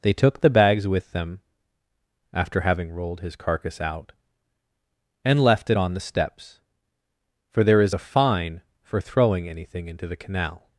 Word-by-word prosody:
They 100 - +2
took 135 +6 +2
the 160 - +7
bags 105 -4 +5
with 95 -1 -3
them, 90 +2 -7 0.9
after - - -2
having 90 -2 -1
rolled 85 0 -8
his 85 -3 -10
carcass - - -5
out, 80 +1 -7 1.1
and 135 +1 +4
left 110 -3 +4
it 110 - +3
on 90 -3 -1
the 95 - -6
steps, - - -6 0.9
for 110 - +2
there 105 -1 +6
is 100 -1 +2
a - - -2
fine 90 -12 0 0.2
for - - -4
throwing 105 -9 +1
anything 85 +1 -11
into 85 +2 -11
the 90 - -9
canal. 90 -5 -7
95 Hz, 160 wpm, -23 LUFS, 85-105 Hz, 1.1 s, the